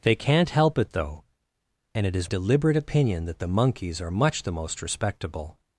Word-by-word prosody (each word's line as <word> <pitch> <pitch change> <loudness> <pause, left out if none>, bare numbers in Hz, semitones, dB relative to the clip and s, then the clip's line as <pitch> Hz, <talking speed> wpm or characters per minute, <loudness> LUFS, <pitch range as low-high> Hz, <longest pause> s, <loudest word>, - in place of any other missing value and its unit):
They 115 - +5
can't 145 +10 +3
help 155 0 +4
it, 110 - +1
though; 75 -1 -5 0.7
and 105 -2 -1
it 95 -1 -2
is 90 -1 -3
deliberate 135 - +2
opinion 140 - +1
that 85 -1 -8
the 90 - -5
monkeys 95 -4 0
are 85 -1 -7
much 155 - +2
the 100 - -5
most 80 -1 -6
respectable. 80 +1 -5
100 Hz, 185 wpm, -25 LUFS, 85-145 Hz, 0.7 s, They